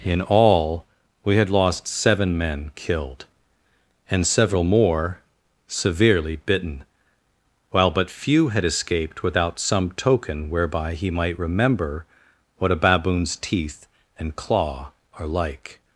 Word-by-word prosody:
In 90 -1 0
all 95 -6 +4 0.4
we 100 0 +2
had 110 -3 +3
lost 95 -2 +1
seven 100 -6 +2
men 75 -2 -5
killed, 70 -7 -6 0.8
and 95 -2 0
several 100 -2 +3
more 90 -3 +2 0.5
severely 85 -5 +2
bitten, 75 -3 -3 0.9
while 95 -1 +4
but 95 0 -1
few 150 +9 +2
had 105 -5 -1
escaped 80 0 -2
without 90 -1 -1
some 95 -4 0
token 95 - -1
whereby 85 -1 -3
he 95 +1 -4
might 85 +1 -3
remember 85 - -1 0.5
what 95 -1 0
a - - +3
baboon's 90 0 +2
teeth 75 -8 -5 0.3
and 80 -1 -8
claw - - -3 0.3
are 80 - -8
like. 80 -3 -6
85 Hz, 125 wpm, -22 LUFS, 80-95 Hz, 0.9 s, all